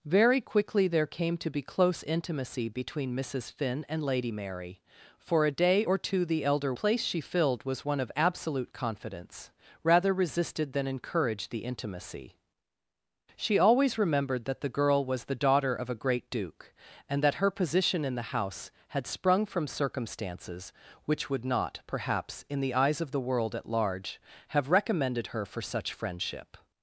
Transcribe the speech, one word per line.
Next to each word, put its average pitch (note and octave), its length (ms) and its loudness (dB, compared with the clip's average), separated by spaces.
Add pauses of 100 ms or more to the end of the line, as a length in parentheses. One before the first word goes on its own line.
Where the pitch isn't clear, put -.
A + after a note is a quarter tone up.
Very A3 360 4
quickly G#3 460 2
there E3 180 4
came E3+ 320 -2
to E3 140 -4
be C#3+ 100 -2
close F3+ 400 2
intimacy C#3+ 680 -2
between B2+ 440 -4
Missus C3 380 -6
Finn C3+ 360 -2
and D#3+ 140 -4
Lady B2+ 300 0
Mary. F#2+ 500 -8 (380)
For D#3 260 2
a D3+ 60 4
day F3+ 340 4
or F#3+ 160 2
two F#3 260 0
the D#3 200 0
elder C#3+ 280 2
place A3+ 320 0
she - 160 -2
filled C#3+ 440 0
was C3 200 -4
one C#3+ 160 0
of A#2+ 160 -2
absolute D3+ 560 0
confidence, G#2 760 -6 (340)
rather F3 300 4
resisted D#3+ 580 0
than C3+ 160 0
encouraged C3 640 -2
the A#2 140 -4
intimacy. F2+ 720 -8 (1000)
She - 220 0
always A#3+ 400 6
remembered C#3 480 2
that C3+ 160 -4
the C#3 80 -2
girl C#3+ 340 4
was B2+ 220 -2
the C3+ 100 -2
daughter C3+ 380 4
of B2 160 -4
a A#2+ 60 -2
great B2 340 -2
duke, - 420 -6 (380)
and C#3+ 120 0
that D3 200 2
her G3 80 4
position E3+ 560 0
in C3 100 -2
the A#2 160 -6
house G2+ 400 -4 (180)
had C#3 160 -4
sprung F#3 380 2
from D#3+ 240 -2
circumstances F#2 1040 -6 (320)
which - 260 -2
would C3 140 -2
not, A#2 420 0
perhaps, A2+ 640 -4
in C#3 140 -2
the C3+ 120 -2
eyes C#3 280 2
of C#3 100 -4
the C#3 80 0
world A#2+ 340 0
at - 140 -8
large, G2 540 -2 (280)
have C3+ 200 0
recommended C#3+ 580 2
her A2 160 -4
for - 160 -6
such - 320 -6
friendship. - 640 -6 (260)